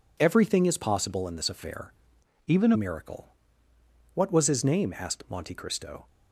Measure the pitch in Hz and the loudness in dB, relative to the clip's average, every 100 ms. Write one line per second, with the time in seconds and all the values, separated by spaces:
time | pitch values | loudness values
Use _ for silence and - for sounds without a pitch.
0 | _ _ 160 226 202 190 180 - - 101 | _ _ 4 6 4 4 2 0 -2 -2
1 | - 92 90 85 - 92 82 - - _ | -2 -4 -6 -6 -8 -8 -12 -12 -16 _
2 | _ _ _ _ - 175 226 220 95 80 | _ _ _ _ 0 4 4 2 0 -6
3 | - - - _ _ _ _ _ _ _ | -10 -16 -16 _ _ _ _ _ _ _
4 | _ - 196 165 156 131 135 175 117 - | _ -4 2 2 2 2 2 0 -2 -6
5 | 90 - - 92 82 90 - - 78 76 | -10 -10 -8 -10 -8 -12 -10 -10 -10 -16
6 | - _ _ | -20 _ _